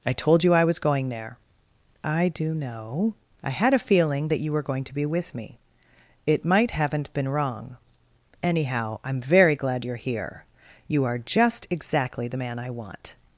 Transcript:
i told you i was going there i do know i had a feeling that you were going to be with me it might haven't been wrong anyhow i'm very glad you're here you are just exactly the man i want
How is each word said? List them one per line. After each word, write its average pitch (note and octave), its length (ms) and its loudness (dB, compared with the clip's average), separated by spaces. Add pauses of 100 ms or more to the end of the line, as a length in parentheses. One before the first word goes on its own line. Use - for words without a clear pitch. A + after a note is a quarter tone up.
i B2+ 80 2
told D#3+ 300 4
you F3 100 6
i E3 100 6
was E3+ 160 2
going C#3 300 0
there A2+ 280 -10 (640)
i E3 260 0
do D#3+ 240 -4
know C3+ 600 -4 (300)
i - 80 -4
had A#3 220 2
a B3+ 60 4
feeling D#3 480 2
that D3+ 120 0
you D3+ 120 -2
were D3 100 0
going C3+ 240 -4
to C3 80 -12
be D3 120 -2
with E3 300 -4
me - 240 -12 (680)
it C#3+ 200 2
might G3+ 260 4
haven't D3 420 -2
been C3+ 160 -2
wrong C3+ 480 -4 (680)
anyhow C3 600 -2
i'm C3 180 -4
very D#3 340 6
glad B2+ 300 -2
you're B2 100 -4
here A2 500 -6 (420)
you C#3+ 180 2
are A#2+ 120 -2
just A3+ 520 2
exactly C3+ 580 -2
the B2+ 100 -6
man B2 240 -6
i B2 120 -8
want A#2 440 -10 (220)